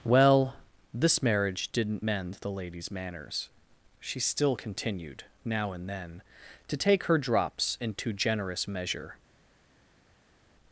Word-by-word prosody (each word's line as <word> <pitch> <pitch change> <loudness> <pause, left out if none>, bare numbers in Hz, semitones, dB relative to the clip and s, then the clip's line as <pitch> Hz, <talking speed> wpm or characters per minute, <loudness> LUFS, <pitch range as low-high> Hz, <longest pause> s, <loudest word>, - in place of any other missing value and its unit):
Well, 135 +2 +7 0.4
this 160 +7 +4
marriage 100 -6 +1
didn't 110 -2 -1
mend 100 -3 -2
the - - -5
lady's 90 -3 -7
manners. 90 -5 -6 0.5
She - - -6
still 145 -3 +2
continued, 95 - -6 0.2
now 105 -3 -1
and 90 +1 -9
then, 90 -3 -9 0.5
to 150 - -2
take 200 +6 +4
her 165 -2 +5
drops 130 -6 +1
in 110 -3 -3
too 115 +2 -3
generous 100 -3 0
measure. 90 -3 -5
105 Hz, 125 wpm, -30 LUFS, 95-120 Hz, 0.5 s, Well